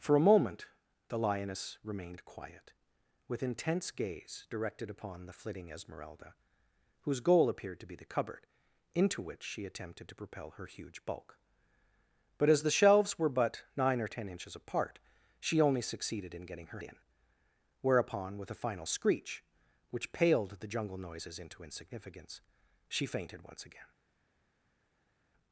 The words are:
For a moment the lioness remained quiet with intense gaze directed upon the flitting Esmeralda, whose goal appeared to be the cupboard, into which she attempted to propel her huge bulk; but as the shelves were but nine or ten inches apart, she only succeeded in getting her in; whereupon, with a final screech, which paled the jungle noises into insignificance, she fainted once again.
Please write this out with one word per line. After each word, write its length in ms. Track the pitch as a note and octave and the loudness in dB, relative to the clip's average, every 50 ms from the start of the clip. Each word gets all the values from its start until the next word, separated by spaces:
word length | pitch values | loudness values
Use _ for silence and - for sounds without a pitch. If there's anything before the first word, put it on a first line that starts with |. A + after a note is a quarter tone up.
For 140 | - - D3 | 4 6 6
a 140 | C#3+ D#3 F#3+ | 8 8 8
moment 360 | A3 G3+ C3+ F#2+ G2 - - - _ _ _ _ _ _ _ _ | 8 8 6 2 -2 -8 -16 -20 _ _ _ _ _ _ _ _
the 100 | B2 A2+ | -2 0
lioness 580 | A2+ G#2 G2+ G2+ G2+ G2 F#2+ - - - - - - | 2 2 2 0 -2 -4 -6 -6 -8 -10 -12 -10 -8
remained 420 | G#2+ G#2 G2 F2+ F2 F2+ - _ | -6 -6 -6 -6 -8 -12 -14 _
quiet 480 | - - - C#2+ D2+ E2+ - _ - _ _ _ _ _ _ _ _ _ _ _ | -16 -14 -14 -14 -14 -16 -20 _ -20 _ _ _ _ _ _ _ _ _ _ _
with 160 | - B2+ A2+ C3+ | -8 -4 -4 -2
intense 480 | B2+ A#2 - - D#3+ E3 F3+ - - | -4 -4 -2 -2 -2 -2 -2 -4 -6
gaze 560 | - - A#2 F#2+ E2+ D2+ - - - - - _ | -6 -6 -6 -4 -6 -10 -12 -14 -16 -16 -12 _
directed 400 | - G#2+ A2 G#2 - - A#2 G2+ | -6 -4 -4 -4 -4 -8 -10 -10
upon 380 | G2+ - - G2 F2+ F2+ F2+ | -10 -10 -10 -10 -10 -10 -12
the 60 | F2+ F2 | -14 -16
flitting 360 | - - A2 F#2 F#2+ F2 E2+ | -10 -10 -8 -8 -8 -10 -10
Esmeralda, 640 | D#2 E2 - - E2 D#2 D#2 D2+ D2+ D#2 D#2 D#2+ - _ _ _ _ _ _ _ _ _ _ _ _ _ | -12 -12 -12 -12 -12 -12 -12 -14 -14 -16 -18 -20 -20 _ _ _ _ _ _ _ _ _ _ _ _ _
whose 180 | _ D3 C#3 B2 | _ -4 -4 0
goal 300 | A#2 E3+ F3+ F3 D3+ A#2+ | 4 6 6 8 6 4
appeared 300 | G#2 - - F#2+ F2+ E2+ | 2 -2 -8 -10 -10 -10
to 40 | - | -12
be 100 | F2 F2 | -14 -14
the 160 | - - _ | -14 -14 _
cupboard, 360 | - - - - - - _ _ _ _ _ _ _ _ _ _ _ | -4 -4 -4 -4 -8 -14 _ _ _ _ _ _ _ _ _ _ _
into 260 | E3 F#3+ G3 - - | 2 2 2 0 -4
which 220 | F#2+ D#2+ D2+ - - | -6 -8 -10 -10 -10
she 200 | - - - G2+ | -10 -8 -8 -8
attempted 440 | F#2 - - G2 E2+ E2+ - F#2+ | -8 -8 -10 -10 -10 -10 -14 -16
to 80 | - - | -16 -12
propel 360 | - G#2 - - - D#2+ D#2 | -14 -14 -12 -10 -12 -12 -12
her 140 | - - F#2+ | -10 -12 -12
huge 400 | - - - E2+ D#2+ E2 - _ | -12 -12 -14 -16 -14 -16 -10 _
bulk; 340 | - E2 - - - - _ _ _ _ _ _ _ _ _ _ _ _ _ _ _ _ _ _ _ _ _ | -6 -6 -6 -8 -18 -20 _ _ _ _ _ _ _ _ _ _ _ _ _ _ _ _ _ _ _ _ _
but 100 | D3 D3 | 6 6
as 140 | D#3 C#3+ D3 | 6 6 4
the 100 | D#3 - | 2 4
shelves 460 | - G3+ G3+ G3+ G#3 G#3 - - - | 8 8 10 10 8 6 2 0 0
were 100 | E3 D3+ | 0 0
but 340 | B2+ B2+ A#2+ A2+ - - - _ _ | 4 2 2 2 0 -6 -18 _ _
nine 240 | C#3+ C3 C3 C3 A#2+ | 2 2 2 2 2
or 60 | A2+ | -2
ten 200 | G2+ - - G#2+ | -4 -4 -8 -8
inches 280 | G2 F2+ F2 - F#2+ - | -8 -8 -10 -12 -14 -14
apart, 420 | - _ - - E3+ - - - - _ _ _ _ _ _ _ _ | -16 _ -4 -2 -2 -2 -2 -6 -18 _ _ _ _ _ _ _ _
she 220 | - - E3+ D#3 | -4 0 4 6
only 220 | D#3 D3 C3+ B2 A#2 | 6 6 4 2 0
succeeded 500 | - - - - - A2+ G#2 F#2 F2 - | -4 -6 -6 -6 -4 -4 -6 -6 -8 -10
in 140 | F2 F2 | -10 -10
getting 260 | E2+ F2 E2 E2 - - | -10 -10 -12 -10 -10 -10
her 60 | G#2+ | -10
in; 140 | F2 - - _ _ _ _ _ _ _ _ _ _ _ _ _ _ _ _ _ | -10 -12 -14 _ _ _ _ _ _ _ _ _ _ _ _ _ _ _ _ _
whereupon, 560 | - C3 C3 B2 A#2 - - G#2 F#2 F#2+ G2+ | 4 6 6 6 6 2 -4 -6 -4 -6 -6
with 140 | G2+ G2 - | -8 -6 -8
a 140 | G#2 - - | -6 -4 -4
final 220 | A#2 G#2 F2 D#2+ | -4 -4 -4 -6
screech, 580 | - - - - G#3+ D#3+ - - - - - _ _ _ _ _ _ _ _ _ _ | -6 -6 2 4 4 4 4 0 -12 -14 -14 _ _ _ _ _ _ _ _ _ _
which 220 | - A#2 - - | -6 -6 -6 -8
paled 400 | - - E3+ E3+ D#3+ A#2+ G#2 F#2 G2 F2+ | 2 4 6 6 6 4 2 -2 -8 -10
the 100 | A2 G#2 | -8 -4
jungle 280 | G#2 A#2 G#2+ G2 F#2 | -4 -4 -4 -4 -6
noises 420 | F#2+ F#2 E2+ E2 E2 - E2+ E2 - | -8 -8 -8 -8 -10 -10 -10 -10 -12
into 240 | F2 D#2 - - E2+ | -12 -14 -14 -14 -14
insignificance, 760 | D2+ - - E2 _ - A2 - G2 E2+ F#2 D#2+ - - - _ _ _ _ _ _ _ _ _ | -14 -14 -14 -12 _ -12 -12 -12 -12 -16 -16 -16 -16 -18 -18 _ _ _ _ _ _ _ _ _
she 200 | _ - - C#3+ | _ -4 -4 -4
fainted 340 | B2 - A2 F2 D#2+ - E2 | -2 -4 -6 -6 -6 -12 -16
once 240 | - - - - - | -16 -16 -16 -16 -18
again. 200 | F2 - - - _ _ _ _ _ _ _ _ _ _ _ _ _ _ _ _ _ _ _ _ _ _ _ _ _ _ _ _ _ _ _ _ _ | -18 -18 -20 -20 _ _ _ _ _ _ _ _ _ _ _ _ _ _ _ _ _ _ _ _ _ _ _ _ _ _ _ _ _ _ _ _ _